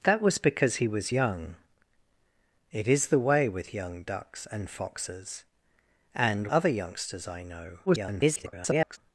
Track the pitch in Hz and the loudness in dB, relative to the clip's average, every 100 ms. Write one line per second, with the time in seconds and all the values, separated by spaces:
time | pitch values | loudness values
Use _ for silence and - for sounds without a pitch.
0 | - 220 208 - 151 - 131 - 120 104 | 4 4 2 4 0 2 0 2 -2 -2
1 | 101 127 127 90 80 85 _ _ _ _ | -2 0 0 0 -8 -14 _ _ _ _
2 | _ _ _ _ _ _ _ 110 107 143 | _ _ _ _ _ _ _ -2 2 2
3 | - 147 123 147 127 92 - 107 90 87 | 6 4 6 4 4 -2 -6 -8 -8 -8
4 | 87 98 - - - 110 92 - 95 - | -8 -8 -10 -16 -8 -8 -8 -8 -8 -8
5 | - 92 95 - _ _ _ _ _ _ | -10 -10 -12 -16 _ _ _ _ _ _
6 | _ - 117 104 104 151 175 107 87 - | _ 0 2 2 2 2 4 0 -4 -8
7 | - 92 90 87 87 85 82 87 190 160 | -10 -10 -10 -10 -12 -12 -14 -6 2 2
8 | 98 98 151 151 - 92 87 151 160 - | 2 2 2 2 -8 -8 0 0 0 -6
9 | _ | _